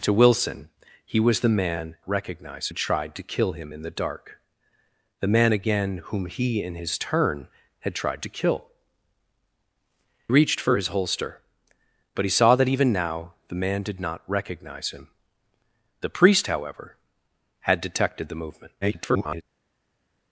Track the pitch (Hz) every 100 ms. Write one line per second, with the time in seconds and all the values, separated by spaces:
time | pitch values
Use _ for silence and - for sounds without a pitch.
0 | - 104 123 117 - 67 78 _ - -
1 | _ 110 113 113 117 104 90 85 80 82
2 | - 98 - 82 73 71 - 85 - 82
3 | 78 - - - 101 85 76 76 80 -
4 | 82 - - - _ _ _ _ _ _
5 | _ _ 98 110 117 107 110 104 98 92
6 | - 104 87 - 123 110 90 85 85 -
7 | - 160 120 73 69 _ _ _ 101 90
8 | 76 69 - - 180 127 - _ _ _
9 | _ _ _ _ _ _ _ _ _ _
10 | _ _ - 135 151 - - 104 92 98
11 | 90 - 71 - _ _ _ _ _ _
12 | _ - 98 - 117 127 131 131 135 98
13 | 85 82 85 _ _ 90 92 101 101 92
14 | 87 82 - 98 - 85 76 71 - 71
15 | - _ _ _ _ _ _ _ _ _
16 | 85 - 190 196 - 80 73 - - _
17 | _ _ _ _ _ _ - 92 90 -
18 | 101 - 80 82 80 - - _ 101 -
19 | - 98 76 82 _ _ _ _ _ _
20 | _ _ _